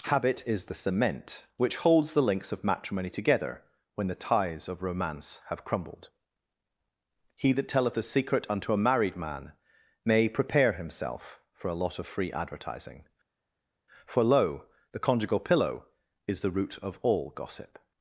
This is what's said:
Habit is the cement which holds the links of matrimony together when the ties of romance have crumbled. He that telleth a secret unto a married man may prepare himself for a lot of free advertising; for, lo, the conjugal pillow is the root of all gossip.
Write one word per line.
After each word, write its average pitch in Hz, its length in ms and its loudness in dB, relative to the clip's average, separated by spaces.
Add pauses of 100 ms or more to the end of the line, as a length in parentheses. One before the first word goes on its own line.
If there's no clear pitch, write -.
Habit 127 400 2
is 110 200 -2
the - 80 -8
cement 95 720 -2 (120)
which 120 200 0
holds 165 360 4
the 147 100 4
links 98 280 0
of 101 120 -6
matrimony 95 460 -2
together 104 540 0 (320)
when 101 120 0
the 92 140 -4
ties 92 460 0
of 87 140 -6
romance 87 680 -4
have - 160 -6
crumbled. - 460 -6 (1300)
He 135 180 2
that 135 160 -2
telleth 127 260 2
a 113 80 0
secret 131 460 0
unto 101 240 0
a 104 40 2
married 110 380 2
man 76 380 -8 (500)
may 113 240 4
prepare 127 460 2
himself 76 680 -6 (120)
for - 160 -6
a 85 60 -2
lot 87 240 -2
of 90 80 -8
free 92 260 -4
advertising; 73 720 -8 (1000)
for, 117 200 2
lo, 110 400 4 (260)
the 110 80 -8
conjugal 110 400 2
pillow 82 480 0 (400)
is 98 140 -2
the 98 100 0
root 95 280 -2
of 98 220 -8
all 90 280 2
gossip. - 500 -10 (220)